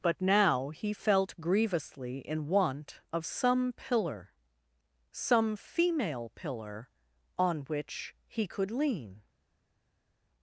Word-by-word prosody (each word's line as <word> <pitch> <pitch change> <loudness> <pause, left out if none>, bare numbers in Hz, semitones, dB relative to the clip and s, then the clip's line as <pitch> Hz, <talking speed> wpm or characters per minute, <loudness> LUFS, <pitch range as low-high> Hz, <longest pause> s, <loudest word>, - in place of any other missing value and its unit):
But 170 -2 +1
now 185 -8 +5
he 210 +8 -3
felt 195 -2 +2
grievously 165 - 0
in 155 +2 -4
want 155 -6 0
of 165 -1 -2
some 250 +5 +2
pillar, 170 - -2 0.8
some 225 -3 +2
female 210 - 0
pillar, 110 - -7 0.5
on 175 -5 +2
which 145 +1 -5
he 220 -3 -2
could 195 +3 -3
lean. 180 - -2
175 Hz, 105 wpm, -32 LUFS, 140-215 Hz, 0.8 s, now